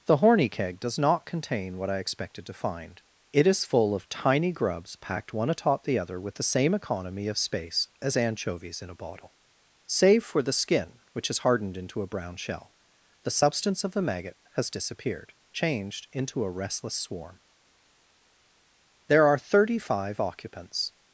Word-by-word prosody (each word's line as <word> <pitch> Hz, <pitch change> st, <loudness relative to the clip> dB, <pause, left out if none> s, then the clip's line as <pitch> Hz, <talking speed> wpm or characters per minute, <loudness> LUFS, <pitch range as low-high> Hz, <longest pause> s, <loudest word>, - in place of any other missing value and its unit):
The 160 Hz, -, +6 dB
horny 210 Hz, -, +6 dB
keg 95 Hz, -3 st, -5 dB
does 120 Hz, 0 st, -3 dB
not 155 Hz, +3 st, +2 dB
contain 115 Hz, -, -5 dB
what 95 Hz, +1 st, -5 dB
I 95 Hz, 0 st, -2 dB
expected 95 Hz, -, -6 dB
to -, -, -11 dB
find: -, -, -8 dB, 0.3 s
it 145 Hz, -, +5 dB
is 190 Hz, 0 st, +6 dB
full 105 Hz, -3 st, +3 dB
of 100 Hz, -, -6 dB
tiny 145 Hz, +7 st, +2 dB
grubs 90 Hz, -, -4 dB
packed -, -, -8 dB
one 110 Hz, +6 st, -2 dB
atop 145 Hz, -4 st, 0 dB
the 135 Hz, -5 st, 0 dB
other 90 Hz, 0 st, -8 dB
with 100 Hz, 0 st, -9 dB
the -, -, +3 dB
same 140 Hz, +8 st, +4 dB
economy 100 Hz, -, -4 dB
of 105 Hz, -, -4 dB
space 85 Hz, +4 st, 0 dB
as 135 Hz, 0 st, +1 dB
anchovies 105 Hz, -8 st, -3 dB
in 95 Hz, -, -13 dB
a 90 Hz, -, -15 dB
bottle. -, -, -15 dB, 0.5 s
Save 205 Hz, +5 st, +7 dB
for -, -, 0 dB
the 135 Hz, -, -2 dB
skin, -, -, +2 dB
which -, -, -3 dB
has -, -, +1 dB
hardened 105 Hz, -7 st, +1 dB
into 95 Hz, +3 st, -8 dB
a 100 Hz, -, -6 dB
brown 90 Hz, -2 st, -9 dB
shell, -, -, -9 dB, 0.5 s
the -, -, -2 dB
substance 185 Hz, +7 st, +4 dB
of 200 Hz, -, -3 dB
the 200 Hz, -, -2 dB
maggot 95 Hz, -, -5 dB, 0.2 s
has -, -, 0 dB
disappeared, -, -, -5 dB, 0.2 s
changed 110 Hz, -12 st, -3 dB
into 135 Hz, 0 st, -4 dB
a 95 Hz, -, -4 dB
restless 95 Hz, +2 st, -3 dB
swarm. -, -, -4 dB, 1.7 s
There 150 Hz, 0 st, +8 dB
are 145 Hz, 0 st, +6 dB
thirty 205 Hz, -, +3 dB
five 100 Hz, -, -3 dB
occupants. -, -, -5 dB
115 Hz, 175 wpm, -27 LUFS, 95-155 Hz, 1.7 s, There